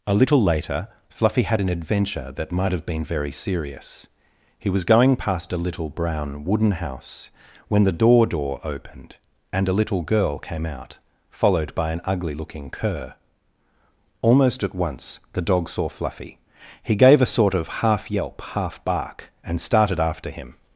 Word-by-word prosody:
A 100 - +2
little 130 +5 +5
later 85 -6 0 0.2
Fluffy - - +1
had 110 -2 0
an 95 - 0
adventure 90 -4 -2
that 80 - -6
might 95 +1 0
have 90 -2 -3
been 80 -2 -3
very 75 -3 -4
serious. 75 -7 -4 0.5
He - - -3
was 95 -1 0
going 125 +3 +6
past 90 -3 -3
a 90 - -1
little 85 -2 -4
brown 75 -2 -5
wooden 105 +2 +2
house 75 -9 -6 0.4
when 105 0 +4
the 95 - +3
door 115 +6 +6
door 70 - -4
opened, - - -10 0.3
and 95 +1 0
a 95 - +2
little 105 -3 0
girl 100 -6 0
came 80 +2 -7
out, 70 -5 -10 0.3
followed 85 -7 +1
by 80 0 -1
an 85 - -4
ugly 90 -5 -2
looking 75 -1 -9
cur. 65 - -5 1.1
Almost 125 0 +5
at 100 - -3
once 85 -7 -1
the 90 - -2
dog 90 -1 +1
saw - - -1
Fluffy. - - -8 0.5
He 110 - +1
gave 130 +6 +9
a 130 - +4
sort 100 -4 +4
of 85 -3 -3
half 110 -3 +1
yelp, - - -4
half - - -4
bark, - - -4
and 85 0 -4
started 105 0 +4
after 80 -1 -2
him. - - -13
90 Hz, 170 wpm, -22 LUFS, 80-105 Hz, 1.1 s, gave